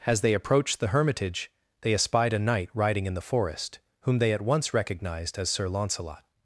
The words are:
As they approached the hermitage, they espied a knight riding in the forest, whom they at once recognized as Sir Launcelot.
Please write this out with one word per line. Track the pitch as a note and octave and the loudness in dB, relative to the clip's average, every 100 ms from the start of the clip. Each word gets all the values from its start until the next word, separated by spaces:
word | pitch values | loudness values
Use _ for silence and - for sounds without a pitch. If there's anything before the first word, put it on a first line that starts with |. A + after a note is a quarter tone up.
As | - A2+ | 2 2
they | A#2 | 4
approached | G#2 - C#3 C#3+ - | 2 4 2 2 -2
the | A2 | 0
hermitage, | C3+ D3+ B2 F#2+ F2 - _ _ _ | 2 2 0 -4 -4 -10 _ _ _
they | A#2 | 0
espied | G#2 - A#2 A#2 | 0 2 2 2
a | A2 | 2
knight | G#2+ A2+ F2 | 2 0 -2
riding | A2 G#2+ G#2 | 0 0 2
in | F#2+ | -2
the | F2+ | -4
forest, | - B2 F2+ - - - _ _ | -2 -2 -2 -4 -10 -12 _ _
whom | - B2 | -2 2
they | A2+ | 2
at | G#2 | 2
once | G#2 D#3 - | 0 0 2
recognized | A#2 G2+ F#2 F#2 E2 E2+ - | -2 -2 -6 -6 -6 -6 -4
as | F#2 | -4
Sir | - F#2+ | -2 -2
Launcelot. | G2 G#2 - E2 D2 _ _ | -2 -2 -4 -8 -12 _ _